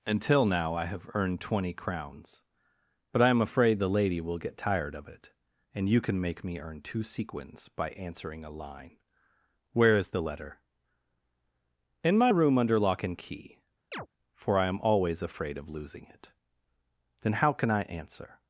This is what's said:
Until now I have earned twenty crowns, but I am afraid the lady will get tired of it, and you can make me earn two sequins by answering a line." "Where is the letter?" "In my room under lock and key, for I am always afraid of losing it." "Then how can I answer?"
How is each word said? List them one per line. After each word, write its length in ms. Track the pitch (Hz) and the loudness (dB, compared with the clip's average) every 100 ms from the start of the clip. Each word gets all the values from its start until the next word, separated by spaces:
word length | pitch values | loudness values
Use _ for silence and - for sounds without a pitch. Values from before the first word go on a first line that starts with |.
Until 420 | - 107 - 143 113 | 0 -2 4 4 4
now 260 | 87 82 | 2 0
I 120 | 82 | -2
have 260 | 85 95 - | -4 -6 -6
earned 260 | 104 92 90 | -2 -2 -2
twenty 340 | - 107 92 | -2 -2 -2
crowns, 680 | 87 - 87 73 71 - - _ _ _ _ _ _ _ | -6 -6 -6 -8 -14 -20 -20 _ _ _ _ _ _ _
but 100 | 117 | 2
I 80 | 123 | 4
am 100 | 123 | 4
afraid 380 | 107 - 117 107 | 2 4 4 4
the 120 | 95 | 2
lady 300 | 104 101 85 | 2 0 -2
will 200 | 82 85 | -4 -6
get 180 | - - | -8 -6
tired 380 | 107 95 73 | -2 -2 -4
of 120 | 71 73 | -10 -14
it, 220 | - - _ _ _ _ | -20 -20 _ _ _ _
and 120 | 107 98 | -4 2
you 140 | 117 | 2
can 180 | - 95 | 2 -2
make 240 | 90 82 | -2 -4
me 160 | 92 85 | -8 -8
earn 220 | 80 78 | -10 -12
two 220 | - - | -8 -6
sequins 680 | 82 - 110 73 67 - - | -6 -6 -8 -8 -12 -18 -14
by 220 | - 80 | -6 -6
answering 520 | - 92 82 82 80 | -6 -10 -8 -10 -10
a 60 | 78 | -12
line." 480 | 76 73 69 71 _ _ _ _ _ _ _ _ | -12 -12 -14 -18 _ _ _ _ _ _ _ _
"Where 220 | 117 113 | 4 6
is 140 | 107 90 | 6 0
the 140 | 92 | -4
letter?" 380 | 80 73 73 - _ _ _ _ _ _ _ _ _ _ _ _ _ _ | -4 -8 -12 -16 _ _ _ _ _ _ _ _ _ _ _ _ _ _
"In 140 | 165 208 | 2 4
my 140 | 247 | 6
room 300 | 185 151 127 | 6 6 6
under 200 | 117 110 | 4 4
lock 240 | 101 92 | 4 2
and 140 | 92 87 | -2 -6
key, 420 | - - - - _ _ _ - - _ _ | -10 -12 -14 -20 _ _ _ -14 -14 _ _
for 260 | _ - 98 | _ 2 4
I 80 | 92 | 2
am 140 | 98 | 2
always 400 | 110 104 90 82 | 2 4 2 -2
afraid 360 | 85 - 76 71 | -6 -6 -8 -8
of 120 | 73 | -10
losing 380 | 78 76 71 - | -10 -10 -14 -18
it." 260 | - - _ _ _ _ _ _ _ _ _ | -20 -20 _ _ _ _ _ _ _ _ _
"Then 180 | 110 107 | -2 2
how 140 | 151 | 0
can 180 | - 117 | 2 0
I 120 | 107 | 0
answer?" 580 | - 82 - - - - | -2 -10 -12 -16 -18 -20